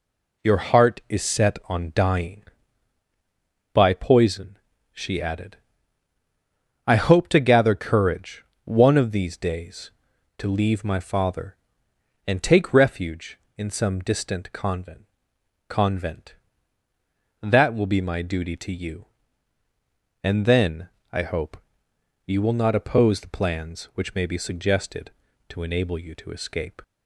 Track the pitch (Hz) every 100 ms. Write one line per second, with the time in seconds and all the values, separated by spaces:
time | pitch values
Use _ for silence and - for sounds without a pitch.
0 | _ _ _ _ 107 98 - 120 120 -
1 | _ 104 - - 104 - - 87 85 -
2 | 92 92 85 101 - _ _ _ _ _
3 | _ _ _ _ _ _ _ - 95 92
4 | - 127 113 98 95 - _ _ _ -
5 | - 95 82 82 95 - _ _ _ _
6 | _ _ _ _ _ _ _ _ - 110
7 | - 170 - 160 123 120 110 101 - 110
8 | 95 80 - - _ _ - 113 127 147
9 | 117 104 90 - 87 82 87 - - _
10 | _ _ _ - 104 98 107 110 104 95
11 | - 98 92 - 92 _ _ _ _ _
12 | _ _ - 92 - 180 - 131 135 -
13 | 85 80 - - _ - 104 - 107 95
14 | 92 104 - 92 - - 101 92 90 82
15 | _ _ _ _ _ _ _ - 101 95
16 | 85 80 - _ _ _ _ _ _ _
17 | _ _ _ _ 107 120 143 113 101 98
18 | 92 85 85 95 87 82 - 90 85 78
19 | - _ _ _ _ _ _ _ _ _
20 | _ _ 92 104 104 123 92 80 87 _
21 | _ - 87 85 78 - _ _ _ _
22 | _ _ - 98 107 117 113 107 - 123
23 | 117 101 - - 92 80 80 82 - -
24 | 95 95 87 87 - 87 98 98 - -
25 | - _ _ _ _ 90 82 85 90 85
26 | 82 80 - 87 - 82 78 - _ _